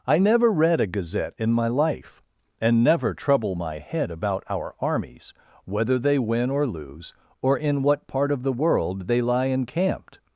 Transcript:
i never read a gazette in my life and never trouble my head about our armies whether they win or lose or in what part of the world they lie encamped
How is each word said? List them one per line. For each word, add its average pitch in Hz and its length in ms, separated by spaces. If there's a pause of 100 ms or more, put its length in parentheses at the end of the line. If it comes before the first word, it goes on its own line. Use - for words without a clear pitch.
i 143 100
never 226 340
read 165 300
a 107 60
gazette 87 500
in 113 160
my 117 140
life 135 560 (360)
and 117 240
never 127 300
trouble 113 420
my 80 220
head 123 320
about 95 400
our 87 300
armies 101 540 (320)
whether 113 340
they 143 180
win 120 320
or 143 160
lose 78 480 (280)
or 135 160
in 143 260
what 143 240
part 139 240
of 135 120
the 135 100
world 98 540
they 120 140
lie 123 240
encamped 135 760 (160)